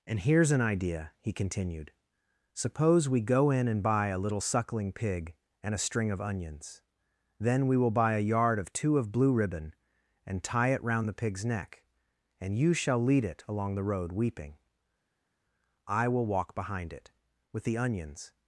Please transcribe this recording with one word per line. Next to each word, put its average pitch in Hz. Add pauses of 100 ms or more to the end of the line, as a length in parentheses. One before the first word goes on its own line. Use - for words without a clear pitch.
"And 110
here's 151
an 139
idea," 90
he 107
continued. 87 (600)
"Suppose 160
we 127
go 127
in 127
and 107
buy 107
a 95
little 104
suckling 110
pig 87 (280)
and 107
a 98
string 113
of 95
onions. 90 (580)
Then 127
we 131
will 123
buy 110
a 104
yard 113
of 90
two 151
of 113
blue 131
ribbon 85 (500)
and 95
tie 120
it 135
round 113
the 98
pig's 101
neck, 110 (540)
and 98
you 160
shall 127
lead 135
it 80
along 101
the 98
road, 95
weeping. 87 (1300)
I 110
will 123
walk 98
behind 90
it, - (420)
with 113
the 113
onions 92 (160)